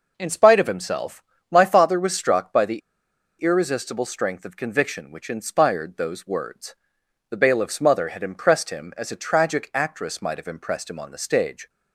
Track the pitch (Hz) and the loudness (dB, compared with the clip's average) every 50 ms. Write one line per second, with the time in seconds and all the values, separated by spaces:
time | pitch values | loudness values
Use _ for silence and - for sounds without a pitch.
0 | _ _ _ _ 190 160 - - - 214 226 202 180 - 98 90 - - 87 65 | _ _ _ _ -8 -8 4 8 10 10 10 8 4 0 -2 -6 -4 -6 -4 -4
1 | 62 82 - - _ _ _ _ _ _ 175 175 190 190 208 190 165 165 185 180 | -4 -8 -12 -16 _ _ _ _ _ _ 6 6 6 8 8 6 6 6 4 0
2 | 180 190 185 - - 127 104 90 - _ _ 117 107 101 113 107 _ _ _ _ | 0 -2 -4 -2 2 2 2 2 0 _ _ 2 2 2 -2 -8 _ _ _ _
3 | _ _ _ _ _ _ _ _ 156 165 175 185 175 139 139 120 - - 123 110 | _ _ _ _ _ _ _ _ 0 0 2 2 0 0 -4 -6 -4 -8 -6 -6
4 | 123 - - - 117 98 92 85 - 98 - - 123 117 104 139 139 - - 98 | -6 -6 -4 -4 -4 -4 -4 -6 -14 -16 -10 -8 -8 -2 0 0 0 0 -4 -12
5 | 76 67 76 82 - - 120 110 - - _ - 156 135 101 82 78 95 90 - | -14 -16 -18 -16 -10 -8 -8 -8 -8 -2 _ 2 4 4 2 -2 -6 -10 -6 -6
6 | 85 80 90 90 - - 98 85 69 60 - _ - - - _ _ _ _ _ | -6 -6 -6 -10 -6 -4 -4 -4 -4 -8 -14 _ -18 -20 -20 _ _ _ _ _
7 | _ _ _ _ _ _ - 101 135 131 131 117 101 90 - - 147 147 135 101 | _ _ _ _ _ _ -12 -6 -4 -4 -2 -2 -4 -6 -8 -2 0 0 0 0
8 | 85 80 - 98 98 95 92 - - 175 160 - - - 90 76 78 87 - - | -4 -8 -8 -10 -10 -12 -12 -2 0 0 0 0 -2 -10 -12 -12 -12 -14 -12 -12
9 | 117 - 113 - - - - 160 160 160 156 143 - _ - 131 147 156 _ - | -10 -10 -10 -12 -6 -2 0 0 0 0 -2 -6 -6 _ -6 -6 -6 -6 _ -10
10 | 95 80 - - - 80 78 78 80 87 82 80 - - 87 78 - - 87 78 | -10 -10 -10 -8 -6 -6 -6 -6 -8 -12 -12 -10 -6 -6 -6 -6 -8 -12 -12 -12
11 | 71 71 69 - - - - 123 90 71 64 - - _ _ _ _ _ | -12 -14 -12 -12 -6 -2 0 0 0 -2 -8 -14 -20 _ _ _ _ _